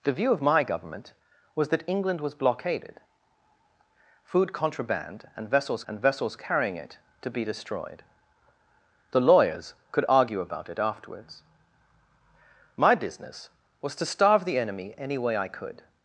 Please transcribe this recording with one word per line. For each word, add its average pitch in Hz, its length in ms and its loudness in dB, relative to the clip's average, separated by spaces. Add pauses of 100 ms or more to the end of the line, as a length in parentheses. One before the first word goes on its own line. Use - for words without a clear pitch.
The 143 100 2
view 208 180 0
of 165 100 0
my 147 220 4
Government 85 500 -6 (420)
was 151 120 0
that 160 180 0
England 185 360 -2
was 147 120 -4
blockaded, - 680 -2 (1200)
food 185 280 0
contraband, 113 760 -4 (120)
and 107 120 -8
vessels 127 380 0
and 104 120 -8
vessels 131 340 0
carrying 120 420 -2
it - 220 -14 (240)
to 127 80 -6
be 117 140 -4
destroyed. 98 580 -8 (1080)
The 131 80 4
lawyers 123 520 4 (200)
could 143 160 2
argue 117 320 4
about 82 280 -6
it 85 100 -8
afterwards. 104 640 -6 (1300)
My 175 180 6
business - 540 -8 (320)
was 143 160 -6
to 160 100 -4
starve 202 380 4
the 156 140 0
enemy 98 400 -4
any 139 200 -4
way 120 180 0
I 98 120 -2
could. - 340 -12 (220)